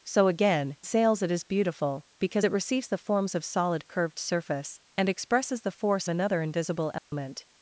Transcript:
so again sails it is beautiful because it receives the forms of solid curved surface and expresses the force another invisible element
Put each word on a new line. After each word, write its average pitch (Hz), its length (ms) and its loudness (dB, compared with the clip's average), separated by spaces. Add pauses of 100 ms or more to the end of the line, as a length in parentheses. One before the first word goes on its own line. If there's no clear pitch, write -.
so 196 240 4
again 165 560 2
sails 226 400 2
it 170 80 0
is 175 140 0
beautiful 156 600 -2 (120)
because 202 280 2
it 202 80 4
receives 240 360 -2
the 190 100 -2
forms 196 360 0
of 165 100 -2
solid 175 440 -2
curved 170 320 -2
surface 151 600 -4 (160)
and 190 140 0
expresses 240 520 -2
the 190 100 -2
force 202 380 0
another 180 320 0
invisible 160 520 -2
element - 520 -8 (160)